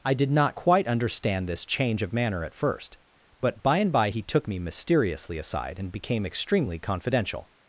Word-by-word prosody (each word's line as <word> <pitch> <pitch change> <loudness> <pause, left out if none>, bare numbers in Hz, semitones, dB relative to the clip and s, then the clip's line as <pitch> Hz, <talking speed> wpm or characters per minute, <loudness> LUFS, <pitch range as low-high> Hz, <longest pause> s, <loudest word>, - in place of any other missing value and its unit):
I 135 - +2
did 140 +1 +1
not 145 0 +3
quite 180 +2 +4
understand 110 -5 0
this 85 -1 -2
change 115 -5 0
of 95 - -5
manner 110 -8 -1
at 75 - -11
first, - - -3 0.4
but - - -1
by 135 +6 +4
and 205 -3 +2
by 105 -9 +3
he 110 +2 -4
took 155 -2 0
me 100 -4 -5
mysteriously 85 -2 +1
aside - - -1
and 95 -1 -8
became 105 -1 -3
extremely 135 - 0
confidential. - - -2
115 Hz, 185 wpm, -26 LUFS, 95-140 Hz, 0.4 s, quite